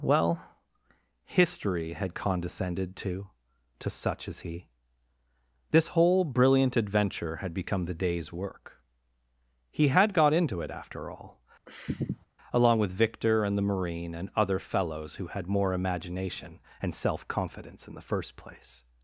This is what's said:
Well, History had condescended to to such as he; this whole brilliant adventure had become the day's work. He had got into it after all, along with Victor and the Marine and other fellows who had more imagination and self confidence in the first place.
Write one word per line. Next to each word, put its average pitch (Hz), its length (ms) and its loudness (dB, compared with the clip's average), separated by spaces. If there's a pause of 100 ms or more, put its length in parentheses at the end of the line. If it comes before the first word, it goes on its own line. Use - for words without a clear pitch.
Well, 165 440 2 (760)
History 87 680 0
had 87 220 -4
condescended 90 840 -2
to 98 320 -6 (500)
to - 100 -4
such - 380 -4
as - 140 -8
he; 87 300 -10 (1000)
this 160 180 4
whole 180 340 4
brilliant 135 540 4
adventure 101 600 0
had 90 160 -6
become 92 300 -2
the 87 100 -4
day's 85 380 -2
work. - 500 -10 (920)
He 147 180 2
had 190 240 4
got 151 200 4
into 151 280 0
it 76 100 -4
after 80 400 -10
all, - 320 -16 (1120)
along 120 240 6
with 101 140 2
Victor 110 520 2
and 101 140 2
the 101 100 2
Marine 85 460 -2
and 85 220 -6
other 98 220 2
fellows 80 580 -4
who 90 120 -6
had 90 200 -6
more 98 260 2
imagination 90 840 -4 (220)
and 90 120 -2
self - 340 -2
confidence - 580 -6
in 85 80 -14
the 85 140 -16
first - 300 -4
place. - 480 -20 (180)